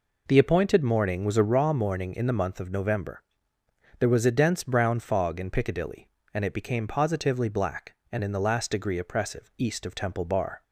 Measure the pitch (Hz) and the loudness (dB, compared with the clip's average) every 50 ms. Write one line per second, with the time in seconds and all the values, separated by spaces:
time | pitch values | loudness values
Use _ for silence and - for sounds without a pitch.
0 | _ _ _ _ _ - 139 135 131 - 160 180 202 190 - 185 143 117 113 110 | _ _ _ _ _ 6 6 6 6 6 4 2 4 4 2 2 4 2 2 2
1 | 107 95 90 90 98 104 101 113 104 104 120 131 147 156 156 131 107 101 95 92 | 2 0 0 -2 -2 0 2 2 4 4 4 2 2 2 0 0 0 0 -2 -2
2 | 92 92 - - 120 127 123 104 90 92 98 - 92 90 92 98 95 104 107 101 | -4 -6 -4 -4 -2 -2 0 0 -2 -2 -4 -8 -8 -6 -4 -2 0 0 -2 -2
3 | 82 69 60 - _ _ _ _ _ _ _ _ _ _ _ _ _ _ - _ | -4 -8 -12 -14 _ _ _ _ _ _ _ _ _ _ _ _ _ _ -4 _
4 | 127 120 120 117 113 127 120 123 147 165 180 - - 127 127 120 117 113 120 117 | 2 4 4 4 4 2 4 4 2 2 2 -2 -4 0 2 2 2 2 0 -2
5 | - - 110 98 90 85 82 87 92 95 - 123 120 - 90 87 80 60 - - | -2 -2 0 0 0 0 -2 -6 -8 -2 -2 -2 -2 -2 -4 -4 -6 -6 -8 -14
6 | - _ _ _ _ _ _ 107 101 95 - - - - 131 117 110 104 - 143 | -20 _ _ _ _ _ _ -2 -2 -2 -4 -6 -6 -4 -4 -4 -4 -4 -2 0
7 | 151 160 165 151 - 139 127 123 123 110 104 104 98 80 73 - _ - _ _ | 0 0 -2 -2 0 -2 0 0 -2 -2 0 -2 -2 -2 -4 -8 _ -16 _ _
8 | _ _ - 117 104 101 101 95 98 107 113 117 - - - - - 104 92 87 | _ _ -6 -4 -4 -2 -2 0 0 0 0 -2 -2 -4 -4 -4 -2 -2 -2 -2
9 | 90 - - 117 98 - - - - _ _ - 131 110 - - - 92 - - | -4 -2 -2 -4 -4 -4 -8 -14 -18 _ _ -4 -4 -4 -4 -6 -10 -10 -8 -6
10 | - 92 - 98 87 82 95 98 80 - - - _ _ | -6 -6 -4 -4 -2 0 0 0 0 -2 -8 -14 _ _